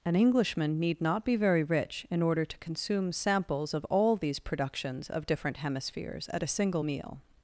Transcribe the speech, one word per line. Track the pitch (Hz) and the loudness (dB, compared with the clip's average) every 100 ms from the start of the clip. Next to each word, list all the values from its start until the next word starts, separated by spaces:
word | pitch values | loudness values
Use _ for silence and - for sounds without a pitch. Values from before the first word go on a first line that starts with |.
An | 175 | 2
Englishman | 175 240 254 208 - 151 156 | 4 6 6 2 0 0 2
need | 170 160 | 0 0
not | 160 202 | 0 0
be | 247 | 0
very | 233 208 170 | 2 4 4
rich | 151 160 - - - | 4 0 0 -8 -4
in | 175 | 0
order | 165 160 | 2 2
to | 160 - | -2 -6
consume | - 160 - 202 185 | -8 -6 -2 -2 0
samples | 165 208 196 180 143 151 | -2 0 0 0 -2 -2
of | 156 | -4
all | - 190 220 | 0 2 4
these | 214 151 139 | 2 0 -4
productions | - 147 139 - 135 131 147 | -6 -4 -4 -4 -6 -8 -6
of | 165 147 | -6 -2
different | 151 147 - | -2 -2 -4
hemispheres | 147 135 - - - - - | -4 -4 -6 -8 -10 -10 -6
at | 175 | -4
a | 156 | -4
single | - 196 175 | 0 0 0
meal. | 151 139 - 139 _ _ | -2 -4 -8 -14 _ _